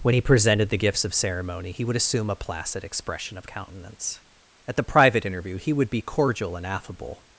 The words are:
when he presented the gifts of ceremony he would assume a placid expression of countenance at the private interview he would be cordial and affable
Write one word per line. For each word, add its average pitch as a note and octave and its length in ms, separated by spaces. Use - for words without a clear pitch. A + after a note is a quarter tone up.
when B2 140
he B2 80
presented G#2+ 480
the G#2+ 80
gifts G2+ 300
of G2 100
ceremony F2+ 560
he A#2+ 140
would A#2 100
assume G#2+ 340
a G2 60
placid - 480
expression - 540
of F2+ 120
countenance F#2+ 760
at B2+ 100
the C#3+ 60
private B2 420
interview F#2 320
he D3+ 160
would C#3 180
be A#2 100
cordial A2+ 540
and F2 100
affable F2+ 600